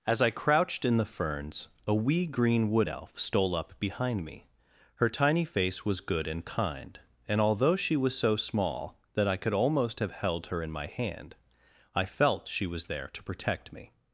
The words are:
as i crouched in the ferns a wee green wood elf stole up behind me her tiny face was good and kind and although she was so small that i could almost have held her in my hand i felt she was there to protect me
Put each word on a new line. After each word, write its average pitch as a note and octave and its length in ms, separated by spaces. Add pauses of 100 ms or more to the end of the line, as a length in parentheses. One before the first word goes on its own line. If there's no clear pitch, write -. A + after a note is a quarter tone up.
as A2+ 120
i A#2 120
crouched D#3 520
in A#2+ 140
the A2 80
ferns D2+ 600 (180)
a G#2+ 80
wee C#3 320
green A#2 460
wood G#2+ 180
elf - 320
stole F#2+ 340
up E2 260
behind G#2 440
me - 240 (460)
her A#2 160
tiny D#3 340
face F#2 400
was G2 160
good D#2+ 260
and D#2+ 200
kind D#2+ 520 (300)
and G#2 140
although A2 340
she E3 220
was C3 200
so A2 200
small D#2 640 (120)
that G#2 140
i F#2 80
could G2+ 180
almost B2 460
have G2 120
held E2+ 340
her E2+ 160
in D#2+ 100
my D2 140
hand E2 500 (580)
i F#2+ 120
felt G#2+ 420
she - 180
was E2+ 200
there C#2 220
to - 160
protect - 500
me - 180 (220)